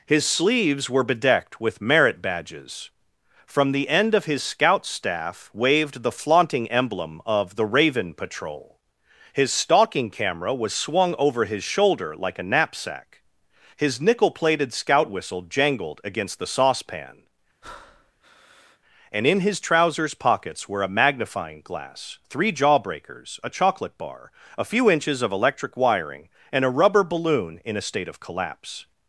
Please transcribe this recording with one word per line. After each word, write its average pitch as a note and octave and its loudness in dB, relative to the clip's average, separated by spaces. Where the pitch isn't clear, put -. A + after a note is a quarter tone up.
His D3 4
sleeves E3 0
were B2+ 2
bedecked A#2 0
with A2+ -4
merit A#2+ 4
badges; E2 -10
from C#3 0
the C#3 -2
end G#3 2
of F#3+ 0
his D3 -4
scout F3+ 2
staff E2+ -8
waved C#3 0
the A#2 -2
flaunting D3+ 2
emblem G#2+ -2
of G2+ -2
the A2+ 0
Raven A#2 0
Patrol; - -12
his C3+ 0
stalking E3 2
camera F#2 -4
was - -4
swung F3 0
over B2 2
his G2 -6
shoulder B2 0
like F#2 -6
a F#2+ -8
knapsack; F#2+ -4
his C3 -2
nickel G#3 2
plated D3+ 0
scout C#3 2
whistle F#2 -8
jangled F#2+ -2
against G2+ -6
the F2+ -6
saucepan; F#2+ -2
and G#2+ -2
in F3+ 4
his G3 0
trousers E3 2
pockets G2+ -2
were G2 -2
a F#2+ 0
magnifying G2 0
glass, - -12
three G3 -2
jawbreakers, B2+ 0
a A#2 -6
chocolate - -2
bar, B1+ -14
a A#2 -2
few A#3 2
inches D3 0
of A2 0
electric A#2+ -2
wiring, E2+ 0
and C3 0
a B2+ 0
rubber G3 4
balloon D3+ -2
in G#2+ -4
a G2 -2
state F#2 -6
of - -14
collapse. - -8